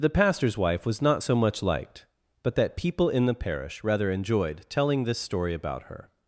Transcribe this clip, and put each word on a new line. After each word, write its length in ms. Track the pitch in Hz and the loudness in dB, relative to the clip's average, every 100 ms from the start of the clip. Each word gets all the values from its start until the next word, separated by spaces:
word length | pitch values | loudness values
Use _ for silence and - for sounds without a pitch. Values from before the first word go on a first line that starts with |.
The 80 | 151 | 2
Pastor's 480 | 165 202 - 127 107 | 2 2 2 0 2
wife 260 | 87 87 | 0 0
was 160 | 117 107 | -2 0
not 220 | 147 123 | 2 2
so 160 | - | 2
much 260 | 120 110 - | 2 2 2
liked 460 | 98 71 67 - _ _ _ _ | -2 -2 -4 -20 _ _ _ _
but 100 | 127 | -2
that 220 | 123 113 - | 0 -2 -2
people 320 | 170 - 175 | -4 0 2
in 180 | 131 123 | 4 2
the 80 | |
parish 480 | 117 98 73 67 - | 0 -4 -4 -6 -6
rather 300 | 107 107 101 | -2 0 0
enjoyed 520 | 95 98 113 82 76 - | -2 0 0 0 -4 -6
telling 340 | - 143 139 | -2 0 0
this 160 | 117 117 | 0 -4
story 340 | - 92 87 | -4 -2 -2
about 300 | 82 78 65 - | -2 -6 -8 -10
her. 180 | - - _ | -16 -16 _